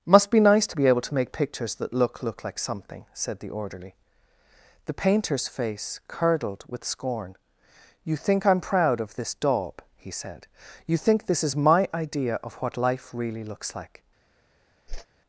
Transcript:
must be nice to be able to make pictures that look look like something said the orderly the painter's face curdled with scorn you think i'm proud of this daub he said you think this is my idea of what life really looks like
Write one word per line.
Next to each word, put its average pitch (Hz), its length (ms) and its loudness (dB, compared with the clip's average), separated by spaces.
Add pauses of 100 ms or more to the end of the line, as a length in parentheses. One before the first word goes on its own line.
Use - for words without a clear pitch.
must 196 260 8
be 226 80 6
nice 208 260 6
to - 120 -8
be 139 100 2
able 123 160 6
to - 120 -8
make 127 200 -2
pictures - 420 -4
that - 160 -6
look 127 320 0
look 113 180 -6
like 101 160 -8
something 101 540 -8
said - 300 -8
the 104 80 -10
orderly 95 460 -8 (920)
the 143 80 -6
painter's 196 560 0
face - 580 -6
curdled 151 640 0
with 123 160 -10
scorn 113 500 -6 (680)
you 156 100 -2
think 196 300 0
i'm 185 160 4
proud 147 400 0
of 104 140 -8
this - 180 -6
daub 113 500 -2 (140)
he - 120 -16
said - 380 -14 (380)
you 165 100 0
think 214 300 2
this 175 180 0
is 139 100 -2
my 156 400 4
idea 143 420 -2
of - 260 -8
what 123 160 -6
life 127 360 -2
really 113 300 -6
looks - 320 -10
like - 300 -14 (1200)